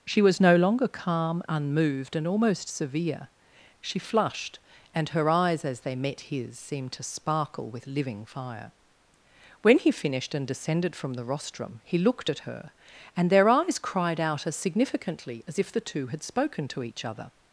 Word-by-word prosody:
She 215 - +3
was 195 -2 +6
no 175 -2 +10
longer 205 +8 +4
calm, 165 -2 -2
unmoved, 145 -3 0
and 160 0 -1
almost 205 0 +1
severe. 155 +1 -4 0.5
She - - -4
flushed, - - -1 0.3
and 160 -2 -1
her 155 0 +2
eyes 170 -1 +3
as 130 -5 -5
they 135 -2 -5
met 140 +2 -4
his 125 -5 -7
seemed 135 -3 -7
to - - -9
sparkle 155 0 -3
with 125 +2 -12
living 135 -6 -5
fire. 120 +1 -11 0.9
When 235 +6 +9
he 330 -2 +4
finished 135 - -3
and 140 -4 -3
descended 160 +5 -2
from 140 -3 -6
the 125 -1 -8
rostrum 135 -4 -7
he 175 - -1
looked 240 0 +2
at 150 - -2
her, - - -12 0.5
and 175 0 +3
their 195 +2 +8
eyes 305 +6 +5
cried 170 -3 -1
out 155 -1 -1
as 160 - -2
significantly 195 - -2
as 165 - -7
if 195 - 0
the 230 - -1
two 145 -9 -6
had 160 +3 -9
spoken 250 - -2
to 135 - -6
each 115 -2 -8
other. 110 - -9
155 Hz, 180 wpm, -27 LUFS, 135-180 Hz, 0.9 s, no